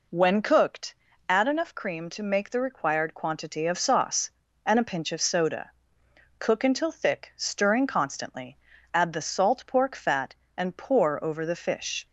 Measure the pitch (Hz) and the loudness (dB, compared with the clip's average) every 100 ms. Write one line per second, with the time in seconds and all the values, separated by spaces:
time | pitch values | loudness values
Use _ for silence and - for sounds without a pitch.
0 | _ 170 180 208 - 294 185 - - _ | _ 2 4 4 4 4 4 -2 -16 _
1 | _ _ - 185 233 302 339 - 208 165 | _ _ 0 2 2 0 -4 -6 -8 -8
2 | 170 - 202 196 208 247 262 - 160 156 | -10 -8 -2 -2 -2 -4 -4 -2 -2 0
3 | 160 - 160 156 160 156 165 180 - 226 | -2 -4 -6 -6 -6 -4 -2 -2 2 2
4 | - - - _ _ _ - 220 233 175 | 2 -4 -6 _ _ _ 2 2 2 -4
5 | 156 160 - 180 160 120 - _ _ _ | -6 -4 0 2 0 -2 -10 _ _ _
6 | _ _ _ _ - 220 262 254 320 - | _ _ _ _ 0 2 2 0 -2 0
7 | 165 131 - - - - 202 233 269 185 | 0 0 -8 -10 -8 0 2 2 2 0
8 | 139 - - 131 127 - _ - _ 170 | -2 -4 -10 -10 -14 -18 _ -20 _ 0
9 | 175 156 - - 190 262 - 254 269 - | 0 -2 -4 2 2 2 0 2 2 -2
10 | - 139 127 - _ - 185 - - 262 | 0 0 -2 -12 _ -6 -6 -6 2 4
11 | 160 147 160 156 160 170 - - - - | 4 0 -4 -4 -4 -4 -4 -4 -6 -8
12 | - | -10